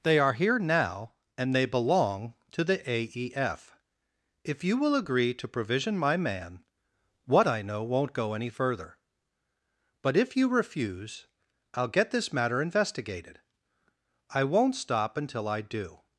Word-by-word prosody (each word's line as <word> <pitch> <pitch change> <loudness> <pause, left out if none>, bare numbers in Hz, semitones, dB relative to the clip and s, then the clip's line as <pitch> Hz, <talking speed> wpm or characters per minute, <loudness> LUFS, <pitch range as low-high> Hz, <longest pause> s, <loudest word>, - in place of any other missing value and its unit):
They 160 -1 +6
are 135 -2 +5
here 220 +8 +3
now, 160 - 0 0.2
and 130 0 -1
they 130 0 +4
belong 120 - +1 0.2
to 165 - -1
the 190 -5 0
A 115 -1 -1
E 125 0 -6
F 135 -1 -3 0.7
If 150 +2 -6
you 205 +7 +2
will 290 0 +3
agree 125 - +1
to - - -11
provision 125 - -1
my 145 0 +3
man, 90 - -5 0.6
what - - +6
I 110 - +1
know 105 +2 -5
won't 130 +4 -1
go 110 -3 -2
any 115 +3 -4
further. 125 +1 -3 1.0
But 135 - +1
if 250 +4 +3
you 260 0 +5
refuse, 120 - -3 0.5
I'll 125 -1 -2
get 200 +4 +3
this 240 -3 -1
matter 120 +3 +1
investigated. 130 - -2 0.9
I 135 0 +1
won't 225 - +4
stop 115 - -2
until 120 -7 -5
I 105 0 -2
do." 105 -5 -8
130 Hz, 155 wpm, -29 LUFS, 115-175 Hz, 1.0 s, They